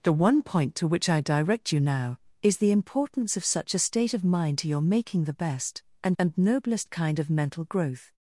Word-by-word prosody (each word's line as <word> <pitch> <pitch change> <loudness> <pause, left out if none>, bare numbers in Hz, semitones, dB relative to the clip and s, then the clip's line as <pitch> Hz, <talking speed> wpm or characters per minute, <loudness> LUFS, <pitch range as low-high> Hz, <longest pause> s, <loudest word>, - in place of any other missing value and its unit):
The 170 - +4
one 205 - +5
point 170 - -1
to 170 - 0
which 170 +2 +1
I 160 -3 +3
direct 155 +11 0
you 155 - +2
now, 135 -3 -1 0.2
is 205 -3 +4
the 205 -1 +3
importance 235 +2 0
of 190 - -5
such - - 0
a - - +1
state 230 +6 +1
of 215 - -4
mind 170 -5 +1
to 165 - -2
your 150 -1 -1
making 190 -1 +1
the 155 - -4
best, 140 -4 -5 0.2
and 185 -2 +1
and 175 -4 0
noblest 225 +3 +1
kind 160 -2 -2
of 160 0 -3
mental 155 +1 -1
growth. 155 -7 -4
170 Hz, 220 wpm, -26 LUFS, 150-205 Hz, 0.2 s, one